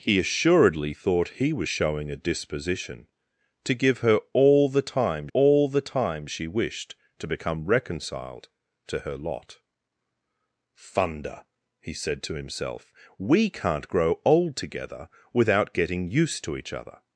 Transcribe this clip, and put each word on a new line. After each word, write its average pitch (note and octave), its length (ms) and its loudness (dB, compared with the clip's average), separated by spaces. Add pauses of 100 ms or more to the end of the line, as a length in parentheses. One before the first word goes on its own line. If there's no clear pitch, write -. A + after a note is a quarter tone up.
He G#2 140 4
assuredly F2 760 4
thought F2 420 0
he C#3+ 160 0
was F#2+ 160 -4
showing D2+ 420 -2
a C#2+ 60 -6
disposition D#2 920 -6 (580)
to C3+ 100 0
give C3 240 2
her A2 220 4 (100)
all C#3+ 380 6
the C3+ 120 2
time E2 500 -2
all C#3+ 380 4
the C#3 120 0
time E2 460 -4
she D#2+ 220 -8
wished F2 480 -6 (240)
to - 80 -8
become D#2+ 400 -4
reconciled D2 840 -4 (380)
to D#2 140 -6
her C#2+ 140 -8
lot. C#2+ 440 -10 (1160)
"Thunder!" D#2 680 -6 (340)
he - 140 -12
said D2 300 -6
to - 100 -10
himself, C#2 600 -10 (240)
"we F3 320 2
can't D#2 360 -4
grow E2+ 380 0
old D#3+ 320 2
together C2+ 520 -10 (260)
without G#2+ 400 2
getting F2+ 340 -2
used D3 360 -2
to D2 120 -6
each C2 160 -10
other." G1+ 300 -12 (120)